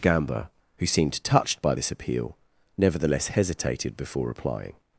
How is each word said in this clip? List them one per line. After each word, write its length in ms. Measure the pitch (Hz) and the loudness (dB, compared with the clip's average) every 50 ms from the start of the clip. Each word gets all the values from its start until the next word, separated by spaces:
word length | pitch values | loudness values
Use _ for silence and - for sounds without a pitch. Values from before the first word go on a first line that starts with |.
Gamba, 480 | - 90 82 80 76 65 62 55 - - _ _ _ _ _ - | 4 4 4 4 2 0 -4 -6 -6 -10 _ _ _ _ _ -4
who 80 | 92 | -2
seemed 400 | 82 - - 80 71 - - _ | 0 2 2 2 2 0 -4 _
touched 380 | - 139 143 - - - - | 4 4 4 4 2 -6 0
by 140 | - 76 | 0 0
this 180 | 65 64 65 - | 0 0 -2 -6
appeal, 460 | - - - - 62 60 57 58 - _ _ _ _ _ _ _ _ | -8 -8 -4 -4 -2 -2 -4 -6 -10 _ _ _ _ _ _ _ _
nevertheless 520 | - 95 95 78 82 80 76 71 69 - - | 4 4 4 4 2 0 2 0 0 -2 0
hesitated 680 | - 110 98 90 82 - - 67 64 - - 62 53 | 2 2 2 2 -2 -4 -2 -4 -4 -4 -6 -8 -6
before 300 | - 69 - - 69 60 | -6 -10 -6 -4 -4 -4
replying. 480 | 60 - - - 64 58 52 50 50 50 _ _ _ _ | -4 -6 -4 -4 -4 -4 -4 -8 -12 -16 _ _ _ _